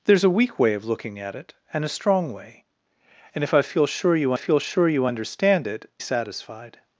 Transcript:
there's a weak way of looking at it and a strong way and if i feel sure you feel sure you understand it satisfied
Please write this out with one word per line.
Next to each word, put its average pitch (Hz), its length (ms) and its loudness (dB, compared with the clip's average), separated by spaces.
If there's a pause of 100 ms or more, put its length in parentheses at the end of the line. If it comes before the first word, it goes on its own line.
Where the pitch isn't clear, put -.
there's 196 180 6
a 190 80 6
weak 233 260 0
way 113 160 4
of 104 100 -6
looking 110 360 -6
at 98 160 -8
it - 180 -16 (180)
and 151 140 -4
a 147 40 -6
strong 180 440 0
way - 300 -18 (720)
and 147 80 -2
if 143 100 -2
i 151 80 6
feel - 240 0
sure 170 300 0
you 139 180 0
feel 147 240 2
sure 170 300 0
you 139 180 2
understand 123 600 0
it 107 180 -8 (140)
satisfied 113 840 -8 (180)